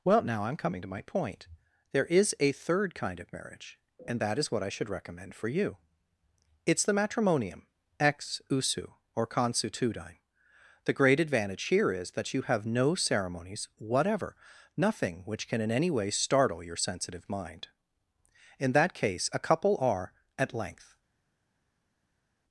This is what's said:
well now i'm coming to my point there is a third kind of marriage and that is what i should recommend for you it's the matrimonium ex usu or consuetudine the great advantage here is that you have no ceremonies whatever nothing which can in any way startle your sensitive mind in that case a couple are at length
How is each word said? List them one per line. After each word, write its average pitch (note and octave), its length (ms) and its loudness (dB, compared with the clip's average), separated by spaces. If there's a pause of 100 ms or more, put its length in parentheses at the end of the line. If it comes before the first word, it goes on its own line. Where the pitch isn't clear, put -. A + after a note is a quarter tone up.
well G#3+ 200 6
now A2 220 -2
i'm C3 120 -4
coming F#2+ 240 -4
to G2 60 -10
my F#2+ 140 -8
point - 460 -6 (440)
there C3+ 140 2
is F#3+ 340 4
a C#3+ 140 4
third F3+ 420 -2
kind F#2 240 -4
of E2+ 120 -14
marriage - 460 -14 (300)
and A#2+ 120 -2
that G#2+ 200 0
is D3+ 100 -2
what G#2 140 0
i G2 60 -2
should - 200 -6
recommend F2+ 460 -10
for A2 140 -6
you D3 280 -2 (880)
it's E3 200 4
the G#3+ 80 4
matrimonium F3+ 720 2 (360)
ex - 500 0
usu - 420 -2 (220)
or A#2 140 -2
consuetudine A2 920 -2 (680)
the C#3 100 0
great C#3 240 6
advantage A2+ 440 0
here F#3 280 2
is F2+ 200 -6
that - 220 -6
you C3 100 0
have A2 220 0
no B2+ 300 2
ceremonies F#2 800 -4
whatever C3+ 600 0 (400)
nothing A#2+ 480 -2
which - 240 -8
can A#2+ 100 -2
in A2 100 0
any D3 220 0
way G#2 180 -2
startle G#2+ 540 2
your E2+ 140 -8
sensitive F2 500 -6
mind F#2 400 -8 (880)
in C3 140 2
that D3+ 220 6
case F#2 400 -2
a C3 60 -2
couple G3+ 400 2
are G2 340 0 (240)
at C3 160 -2
length F#2+ 420 -10 (1600)